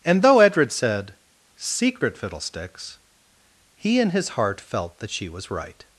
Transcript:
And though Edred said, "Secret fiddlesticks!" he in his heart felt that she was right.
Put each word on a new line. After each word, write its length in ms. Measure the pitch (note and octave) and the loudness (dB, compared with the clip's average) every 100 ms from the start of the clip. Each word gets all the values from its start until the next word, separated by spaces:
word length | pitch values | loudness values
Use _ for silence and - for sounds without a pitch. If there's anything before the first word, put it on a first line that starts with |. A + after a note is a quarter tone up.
And 200 | E3 F#3 | 2 4
though 160 | B3+ C4 | 6 8
Edred 320 | G3+ F3+ C#3 | 6 6 0
said, 420 | - A#2+ G#2 G2 - _ _ _ | 0 -2 -2 -6 -18 _ _ _
"Secret 600 | _ - - B3 B3 B2 - | _ -8 -2 -2 0 -4 -4
fiddlesticks!" 800 | G2+ - - E2 F2 - - - _ _ _ _ _ _ _ | -12 -10 -10 -10 -14 -14 -20 -20 _ _ _ _ _ _ _
he 240 | _ G3+ B3 | _ -2 0
in 100 | A3 | 2
his 200 | F#3 F3+ | -2 -4
heart 300 | - G#2 G2 | -2 -2 -4
felt 380 | - G#2+ F2 _ | -8 -6 -8 _
that 140 | G#2+ | -12
she 180 | - F#2+ | -10 -10
was 220 | F2 - | -12 -10
right. 340 | F2+ - - - | -10 -10 -18 -20